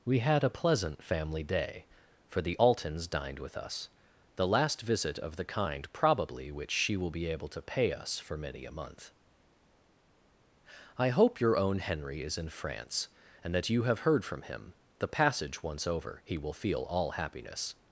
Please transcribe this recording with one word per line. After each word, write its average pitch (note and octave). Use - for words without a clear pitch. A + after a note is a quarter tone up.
We B2+
had C#3+
a C3
pleasant G2+
family F2
day, E2+
for -
the E2+
Altons E2
dined C#2
with C#2
us, -
the F#2
last B2
visit G#2+
of D#2
the F#2
kind D2+
probably F2
which D2
she -
will F2+
be E2
able D#2
to -
pay A#2
us -
for -
many C#2
a B1
month. -
I B2+
hope A3
your A2+
own G2
Henry D2+
is D2+
in D#2+
France, -
and F2
that F2+
you A2+
have A#2
heard D3
from -
him; -
the G2+
passage C#3
once D2+
over, E2
he F2
will D2
feel D#2
all E2
happiness. -